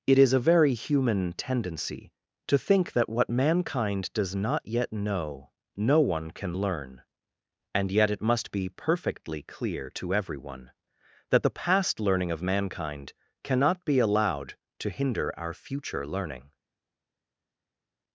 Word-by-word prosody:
It 135 0 +7
is 135 -2 +8
a 130 - +6
very 160 0 +6
human 115 -7 0
tendency 100 - -4 0.4
to 140 - +5
think 190 +4 +2
that 120 -1 +2
what 120 +2 +1
mankind 125 - 0
does 100 -3 -1
not 100 +3 -1
yet 120 +2 -1
know 90 -10 -4 0.3
no 130 +10 +4
one 80 - +1
can 90 0 -6
learn. 75 -10 -4 0.7
And 95 -2 +1
yet 105 +1 +5
it 105 - -3
must 120 +1 +1
be 95 -2 -3
perfectly 95 - -3
clear 65 -2 -6
to 90 +1 -3
everyone 70 -10 -4 0.6
that - - +5
the - - +1
past 185 - +2
learning 95 -4 +1
of 80 +1 -4
mankind 90 -7 -3 0.3
cannot 145 +8 +2
be 145 -5 +3
allowed 105 - +1 0.3
to - - -2
hinder 135 -3 -2
our 85 0 -5
future 135 - -6
learning. 70 -7 -6
105 Hz, 140 wpm, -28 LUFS, 85-130 Hz, 0.7 s, is